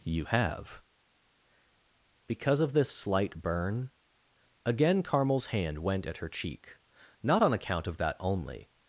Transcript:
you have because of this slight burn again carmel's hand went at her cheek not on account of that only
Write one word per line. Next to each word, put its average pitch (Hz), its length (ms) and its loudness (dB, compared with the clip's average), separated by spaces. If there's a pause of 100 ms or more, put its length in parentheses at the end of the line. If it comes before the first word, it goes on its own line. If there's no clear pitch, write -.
you 82 220 -2
have - 560 -2 (1500)
because 139 320 0
of 147 140 0
this 143 180 4
slight 95 500 0
burn 92 500 -2 (760)
again 156 380 4
carmel's 135 440 2
hand 82 320 -2
went 95 280 -2
at 80 100 -8
her 82 120 -8
cheek - 480 -8 (440)
not 180 220 4
on 175 120 6
account 90 340 -2
of 85 100 -4
that 78 220 0
only 78 500 -4 (200)